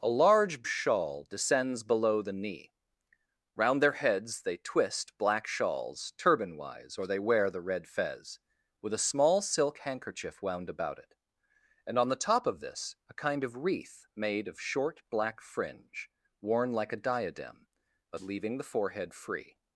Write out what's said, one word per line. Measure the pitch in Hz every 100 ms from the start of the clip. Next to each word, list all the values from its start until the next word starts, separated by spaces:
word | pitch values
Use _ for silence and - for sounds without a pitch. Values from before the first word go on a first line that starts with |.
A | 113
large | 120 175 214 208 143
shawl | 113 - 143 107 78 71 73
descends | 98 - 135 131 123
below | 110 113 110 107
the | 101
knee. | 98 104 80 - _ _ _ _ _ _ _ _
Round | - 113 139
their | 143 -
heads | 135 95 117 -
they | 95 87
twist | - 170 120 - - _
black | 101 107 -
shawls, | - 101 69 60 73 - -
turban | 180 151 95 78
wise, | 69 60 64 -
or |
they | 95 98
wear | 104 113 98
the | 90
red | 87 92 -
fez, | - 82 65 - - _ _ _ _
with | 104
a | 107
small | - 139 151 190
silk | 202 - 147 -
handkerchief | 139 127 - - 85 -
wound | 95 90 90
about | 80 78 67
it; | - _ _ _ _ _ _ _
and | - 120
on | 123
the | 131
top | - 233 180
of | 87
this, | 69 - - - _
a | -
kind | 147 143
of | 131 120
wreath | 170 123 - - _
made | - 107 104 98
of | -
short | - 139 147 - _
black | 110 110 -
fringe, | - - 82 - - - - _ _ _
worn | 104 117 123
like | 113 107
a | 107
diadem, | 127 123 95 76 64 - _ _ _ _ _
but | 82
leaving | 95 101 107 131
the | 135
forehead | 117 98 104 87
free. | - - 85 - _ _